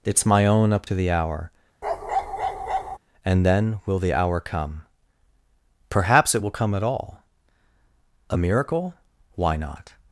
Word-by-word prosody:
It's - - +3
my 100 -1 +6
own 105 +1 +5
up 100 - -1
to 100 - -4
the 90 -1 0
hour.... 80 0 -2 1.8
And 95 0 +3
then 105 +4 +2
will 95 -1 0
the 90 -1 0
hour 90 -1 +1
come? 75 -2 -7 1.1
Perhaps 120 +9 +5
it 115 - 0
will 105 0 -4
come 110 -2 -2
at 100 - -3
all! 120 +4 -4 1.1
A - - -1
miracle? 140 - 0 0.4
Why 80 - +1
not?... 75 -2 -10
95 Hz, 135 wpm, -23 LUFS, 85-110 Hz, 1.8 s, my